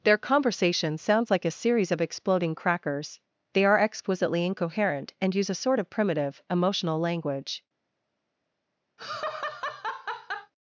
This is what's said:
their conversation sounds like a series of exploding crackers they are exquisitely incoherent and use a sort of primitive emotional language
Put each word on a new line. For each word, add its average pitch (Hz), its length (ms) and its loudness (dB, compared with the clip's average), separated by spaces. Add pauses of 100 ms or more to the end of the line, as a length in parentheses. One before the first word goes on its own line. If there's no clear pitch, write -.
their 214 140 6
conversation 190 800 0
sounds 220 320 2
like 190 160 2
a 165 60 2
series 226 400 0
of 165 100 0
exploding 170 540 0
crackers 151 640 -4 (340)
they 196 120 4
are 202 120 6
exquisitely 185 680 0
incoherent 175 760 -2
and 190 140 0
use 196 120 2
a 196 60 -4
sort 254 260 0
of 196 120 -4
primitive 151 600 -2
emotional 180 480 0
language 160 680 -4 (3000)